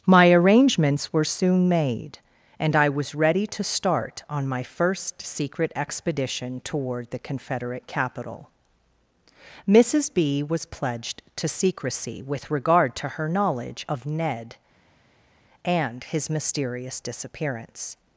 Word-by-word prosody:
My 180 -2 +10
arrangements 175 - +6
were 155 -1 +3
soon 185 +3 +3
made, 150 -10 -1 0.4
and 155 0 +1
I 150 -1 +6
was 145 -1 -4
ready 160 +6 +3
to 210 - -5
start 185 -4 -1
on 145 -2 -4
my 125 -1 -3
first 175 +5 -2
secret 150 +2 -4
expedition 135 -4 -4
toward 125 -5 -5
the 125 - -7
Confederate 125 -1 -7
capital. 125 -3 -5 1.2
Missus 240 +8 +6
B 145 - +1
was 160 +2 -3
pledged 120 -1 -6
to 160 - -3
secrecy 140 - -3
with 140 -1 -7
regard 155 -1 +3
to 145 - -5
her 155 +3 -5
knowledge 175 -9 -2
of 145 -4 -5
"Ned" 145 -7 -4 1.1
and 145 -9 -1
his 155 -1 -4
mysterious 130 -4 -3
disappearance. 120 0 -8
150 Hz, 120 wpm, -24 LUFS, 130-175 Hz, 1.2 s, My